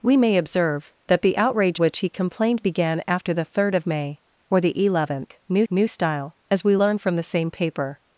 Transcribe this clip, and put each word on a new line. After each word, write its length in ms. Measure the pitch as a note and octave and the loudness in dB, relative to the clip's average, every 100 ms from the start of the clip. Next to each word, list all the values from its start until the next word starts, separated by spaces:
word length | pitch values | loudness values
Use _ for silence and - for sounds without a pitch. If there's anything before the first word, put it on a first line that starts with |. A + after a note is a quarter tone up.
We 140 | A3 C4+ | 4 4
may 200 | A#3 F#3+ | 4 2
observe, 560 | D3+ F3+ E3+ D3 - _ - | 0 0 0 -2 -8 _ -2
that 140 | F3+ | 2
the 160 | G3 - | 2 2
outrage 420 | A#3+ A3 F#3+ E3+ | 0 2 0 2
which 200 | E3 - | 0 0
he 100 | F#3 | -6
complained 520 | - F3+ - A3+ A#3 | -4 -6 -2 -2 0
began 400 | F#3+ E3 D#3+ A3+ - | -2 -2 -2 -2 -4
after 260 | F3+ - | -4 -2
the 100 | E3 | -4
third 300 | D#3+ - G3+ | -2 -2 0
of 120 | F#3 E3+ | 0 -2
May, 340 | D3+ C#3+ D3 _ _ _ | -4 -6 -10 _ _ _
or 100 | F#3+ | 0
the 260 | F3 - G3 | 0 0 0
eleventh, 520 | F3 D3+ C3+ - - - | 0 -2 -4 -8 -18 -4
new 180 | F#3 A3+ | 0 0
new 180 | F3+ A3 | 0 0
style, 500 | - E3 D3 C#3 _ _ | 0 -2 -4 -8 _ _
as 140 | G3 | 0
we 120 | G#3 | 2
learn 240 | G3 G3+ G#3 | 4 2 2
from 180 | F#3+ E3+ | -2 -2
the 60 | |
same 280 | E3 F3 E3 | -2 -2 -4
paper. 500 | - E3 - C#3 C#3 _ | -2 -4 -2 -6 -8 _